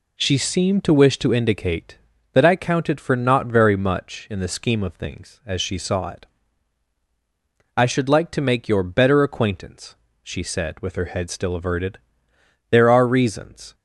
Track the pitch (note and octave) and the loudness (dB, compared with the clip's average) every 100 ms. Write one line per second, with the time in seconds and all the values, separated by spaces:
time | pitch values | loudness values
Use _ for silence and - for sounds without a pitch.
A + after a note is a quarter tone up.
0 | _ _ - C#3 - - F#3 G3 - D3 | _ _ -2 -2 0 -2 0 0 2 6
1 | C#3 - B2 A#2+ A2+ G#2 F#2 E2+ - - | 6 4 0 0 0 -2 -2 -4 -8 -20
2 | _ _ _ B2+ D3+ F#3 - E3+ D#3+ C#3+ | _ _ _ 4 4 2 -2 -2 -2 -6
3 | - B2+ B2 C3 B2 A#2 A2 G2 G2 F2+ | -2 -2 2 0 2 4 4 2 0 -4
4 | - - - G2+ F2+ - - A2+ F#2 - | -6 -20 -12 -6 -6 -4 -2 -2 -4 -8
5 | D#2 - - _ G#2 F#2 - F#2 - F#2+ | -12 -12 -20 _ -8 -6 -6 -8 -4 -4
6 | F#2 G2 _ _ _ _ _ _ _ _ | -6 -12 _ _ _ _ _ _ _ _
7 | _ _ _ _ _ _ _ - B2 - | _ _ _ _ _ _ _ -2 0 0
8 | C3 D3 E3 - C3+ B2 - G2+ F#2 F2+ | 2 0 0 -4 -2 -2 0 -2 0 2
9 | C3 C#3+ C#3+ - A2 F#2 - - - _ | 4 4 0 0 -2 -2 -14 -20 -20 _
10 | _ _ - - E2+ - D#2+ - F#2+ - | _ _ -12 -10 -6 -6 -6 -6 -8 -6
11 | E2+ F2+ F2 - F#2 F2 F2+ F2 F#2 - | -6 -6 -8 -6 -6 -4 -4 -4 -6 -10
12 | _ _ _ _ _ _ _ A#2 A#2 B2 | _ _ _ _ _ _ _ 4 6 6
13 | B2 B2+ A#2+ - G2 - - _ | 4 2 0 -2 -16 -20 -20 _